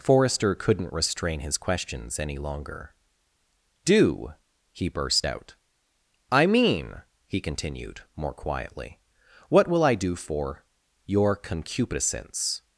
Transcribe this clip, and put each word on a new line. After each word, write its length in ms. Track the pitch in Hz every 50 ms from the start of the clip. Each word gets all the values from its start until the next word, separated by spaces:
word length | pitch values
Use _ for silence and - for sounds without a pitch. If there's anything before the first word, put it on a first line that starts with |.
Forrester 540 | - - 135 131 131 123 - - 113 101 92
couldn't 360 | - - - 107 87 92 82
restrain 500 | - 82 78 - - - 87 85 80 76
his 180 | 73 73 69 -
questions 580 | - - 90 85 - - - 64 57 57 - -
any 180 | 76 73 71
longer. 580 | 69 71 73 71 73 - - - - - - _ _ _ _ _ _ _ _ _ _ _ _ _ _ _ _ _ _ _
"Do?" 480 | - 202 220 170 92 65 50 55 65 78 _ _ _ _ _ _ _
he 180 | _ - 92 82
burst 380 | - 76 69 64 - - -
out. 300 | 73 60 - - - - _ _ _ _ _ _ _ _ _ _ _ _ _ _ _
"I 160 | 123 135 156
mean," 560 | 190 214 247 247 202 117 80 65 55 - - - _ _ _ _
he 140 | _ - 95
continued, 640 | - - 73 - - 78 69 62 58 50 - - - _ _
more 180 | - 76 71 65
quietly, 680 | - - 76 71 65 57 - - 67 60 - - _ _ _ _ _ _ _ - - - _
"what 180 | 151 190 190
will 160 | 170 170 170 160
I 120 | 143 120
do 200 | 98 95 90 87
for, 500 | - - - 78 73 71 67 69 - _ _ _ _ _ _ _ _ _
Your 300 | - 98 101 104 104 101
Concupiscence?" 1300 | - - - 90 80 76 - - - 120 - - 67 - - - 57 - - - - - - - - _ _ _